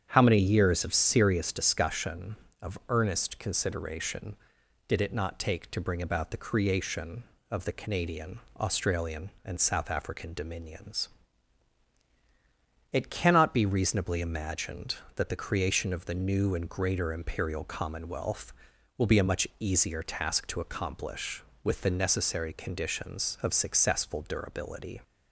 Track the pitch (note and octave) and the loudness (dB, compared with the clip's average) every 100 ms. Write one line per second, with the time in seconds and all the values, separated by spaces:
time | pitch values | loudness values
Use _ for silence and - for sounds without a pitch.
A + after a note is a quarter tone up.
0 | _ - B2 G#2+ F#2+ G#2+ G2 - - - | _ 8 10 8 8 6 6 4 2 2
1 | - A#2+ G2+ F2 - - - - E2 - | 4 6 4 4 -2 0 0 2 0 0
2 | E2 E2 F#2 G#2+ - _ G2 - - A#2+ | -6 -6 -10 -12 -16 _ -10 -10 0 2
3 | G#2+ E2+ - - G#2 F#2+ - - E2 E2 | 2 0 -4 -6 -4 -2 -2 -4 -6 -6
4 | - F2 G2 G2+ _ _ _ _ - G2 | -6 -6 -10 -14 _ _ _ _ -2 0
5 | G2+ A#2+ F#2+ - - F2 - - F2+ F2 | 2 0 -2 -2 -2 -2 -4 -6 -2 -4
6 | F2 E2+ E2 - - A2+ G2 F#2 - - | 0 -2 -2 -8 0 2 4 2 0 -6
7 | D#2+ A#2 - _ _ G2+ F2+ - - G2 | -6 -10 -14 _ _ -4 -4 -6 -4 -2
8 | E2+ D#2+ D#2+ - - - G2 - G#2 F2 | -2 -6 -10 -14 -16 -6 -2 0 0 0
9 | E2 D#2 G2 - - F2 - F2 D2+ D#2 | -2 -6 -10 -12 -8 -2 0 0 -2 -6
10 | - D#2 E2+ E2+ E2 E2 E2 D#2+ - - | -6 -10 -8 -8 -6 -8 -10 -14 -10 -8
11 | - - _ _ _ _ _ _ _ _ | -8 -12 _ _ _ _ _ _ _ _
12 | _ _ _ _ _ _ _ _ _ C3+ | _ _ _ _ _ _ _ _ _ -2
13 | - - F3 F3 D#3+ C3 G2+ G2 F#2+ G2+ | -2 2 6 8 6 4 4 4 2 0
14 | F2+ E2+ E2+ D#2+ D#2 E2+ - E2+ F2 - | -2 -2 -2 -4 -4 -6 -8 -8 -8 -8
15 | - - G2 A2+ - G2+ F#2 - G2 F2 | -8 -4 -4 -4 -2 0 2 0 -2 -4
16 | - F2+ F#2+ G2 G2+ F2+ E2+ - F#2 F2+ | -4 -2 0 2 2 0 -4 -2 0 0
17 | E2+ D#2+ E2 - D#2+ D2+ D#2 - D#2+ D#2+ | -2 -2 -4 -2 -2 -4 -6 -4 -4 -4
18 | E2 - - - - - - _ _ - | -8 -4 -4 -6 -10 -18 -20 _ _ -2
19 | A2 G#2+ F#2+ F2+ - _ G#2 F#2 - D#2+ | 6 6 6 2 -2 _ 0 2 0 -2
20 | - - D#2 - - - D#2+ - D#2+ D#2 | -6 -4 -2 -2 -4 -6 -6 -4 -6 -4
21 | D2+ G1+ - - - - G#2 - G2 F2+ | -8 -8 -8 -10 -14 -4 -2 0 0 2
22 | F#2 - - F2 E2 - - F2+ D#2+ - | 2 2 0 -2 -4 -6 -8 -4 -4 -4
23 | F2 F2+ - - - - - - - - | -6 -4 -4 -2 -2 0 0 2 2 2
24 | - D2+ D2+ D#2 - E2 E2 E2 F2 F#2 | -2 -6 -6 -8 -6 -8 -8 -8 -10 -12
25 | - _ _ | -16 _ _